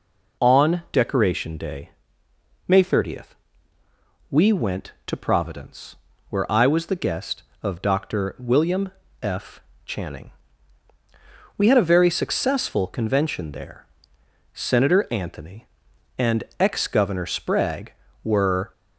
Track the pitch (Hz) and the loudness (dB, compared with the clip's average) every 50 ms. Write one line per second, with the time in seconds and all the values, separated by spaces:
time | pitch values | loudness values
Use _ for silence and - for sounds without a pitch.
0 | _ _ _ _ _ _ _ _ 123 123 127 135 147 156 175 170 - - - 135 | _ _ _ _ _ _ _ _ 4 4 6 6 4 4 0 -2 -4 -2 0 0
1 | 117 - - 127 110 92 85 - - 85 82 78 82 76 73 71 92 - _ _ | 0 2 2 2 2 2 0 -2 -6 -8 -8 -6 -8 -8 -8 -10 -12 -16 _ _
2 | _ _ _ _ _ _ _ _ _ _ _ _ _ - 180 190 180 - - 120 | _ _ _ _ _ _ _ _ _ _ _ _ _ 2 4 4 4 4 2 0
3 | 87 82 71 - - _ _ _ _ _ _ _ _ _ _ _ _ _ _ _ | 0 0 -8 -10 -12 _ _ _ _ _ _ _ _ _ _ _ _ _ _ _
4 | _ _ _ _ _ _ - 147 190 220 220 175 123 98 92 92 - - - _ | _ _ _ _ _ _ 2 4 4 4 2 2 0 -2 -2 -4 -6 -12 -20 _
5 | _ - - - - - 104 87 82 85 82 71 69 - - - - - - - | _ -8 -8 -6 -2 0 0 0 0 -2 -8 -12 -14 -14 -18 -18 -20 -20 -20 -20
6 | _ _ _ _ _ _ - 98 - - 101 110 123 135 151 165 165 - 190 175 | _ _ _ _ _ _ -4 -4 -2 0 2 4 4 4 2 0 -2 -4 -6 -2
7 | - 101 82 90 - - - - _ _ _ _ - 104 87 85 - 101 95 98 | -2 -2 -2 -4 -6 -10 -12 -12 _ _ _ _ -6 -6 -6 -2 0 0 0 0
8 | - _ - 104 95 95 - - 123 120 123 143 160 170 180 190 196 185 - _ | -2 _ -4 -2 -2 -4 -6 -8 -2 2 2 2 2 2 -2 -2 -4 -6 -8 _
9 | _ _ _ _ - 104 92 101 - - - - _ _ _ _ _ - - - | _ _ _ _ -6 -4 -4 -6 -8 -12 -20 -20 _ _ _ _ _ -10 -8 -6
10 | 90 76 71 - - - - _ _ _ _ _ _ _ _ _ _ _ _ _ | -6 -6 -8 -10 -12 -16 -20 _ _ _ _ _ _ _ _ _ _ _ _ _
11 | _ _ _ _ - - - - - - _ - 202 214 277 254 180 147 170 175 | _ _ _ _ -20 -20 -20 -20 -20 -20 _ 2 4 6 6 4 6 6 4 6
12 | 180 175 - - - - - - - - 285 254 - - - 107 95 - - - | 6 4 2 0 -4 -4 -4 -2 0 0 0 -2 -4 -2 -2 -2 -2 -2 -2 -4
13 | 113 110 127 139 156 151 - - 85 76 73 - 73 82 - - _ _ _ _ | -2 0 0 0 0 -2 -4 -6 -8 -8 -8 -10 -10 -12 -14 -20 _ _ _ _
14 | _ _ _ _ _ _ _ _ _ _ _ - - - - 120 131 143 175 196 | _ _ _ _ _ _ _ _ _ _ _ -8 -4 0 2 2 4 4 2 2
15 | 214 - 123 101 90 85 - - 80 82 95 110 - _ _ _ _ _ _ _ | 2 0 -4 -4 -4 -6 -8 -12 -14 -14 -16 -18 -20 _ _ _ _ _ _ _
16 | _ _ _ - 127 117 117 113 - _ _ _ 185 208 - - - - - 110 | _ _ _ -2 0 0 0 0 -2 _ _ _ 0 0 0 -4 -8 0 2 0
17 | 101 92 98 92 87 - - - - - 190 202 120 85 78 85 113 - _ _ | 2 2 0 -4 -4 -4 -6 -8 -4 -2 0 0 0 -2 -4 -8 -12 -16 _ _
18 | _ _ _ _ _ 113 107 101 98 95 92 92 98 - _ _ _ _ _ | _ _ _ _ _ 0 0 2 2 2 0 0 -2 -6 _ _ _ _ _